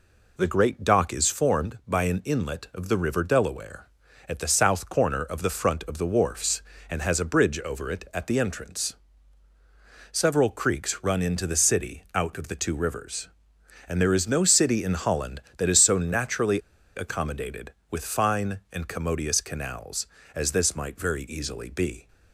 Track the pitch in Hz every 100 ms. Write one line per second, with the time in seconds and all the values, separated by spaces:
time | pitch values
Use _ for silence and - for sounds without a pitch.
0 | _ _ _ - 90 95 117 - 101 101
1 | 85 67 - - 147 82 90 120 - 92
2 | 90 92 110 143 73 80 - - 90 104
3 | 82 87 85 139 87 65 53 - - _
4 | _ - - - - - 101 95 - -
5 | 98 67 73 82 92 - 98 78 - 76
6 | 85 113 76 - - - - - - 80
7 | 92 87 82 160 - 76 - 67 67 85
8 | - 90 - 123 113 - - - - -
9 | _ _ _ _ _ _ _ _ - -
10 | - - 165 147 123 - - 71 - -
11 | 98 95 90 87 90 82 - 98 62 62
12 | - 95 82 - 82 82 - 73 82 -
13 | - - - _ _ _ _ - - 87
14 | 92 95 92 143 185 - 147 113 92 87
15 | - 78 64 67 - - 90 90 - 95
16 | 85 90 - - 110 101 _ _ _ -
17 | 92 - 78 71 62 60 60 _ _ -
18 | - - 107 104 101 98 _ 87 78 -
19 | 82 80 76 - - 78 67 60 - -
20 | - - - - 73 76 - 73 73 65
21 | 90 73 67 78 71 58 58 65 85 58
22 | _ _ _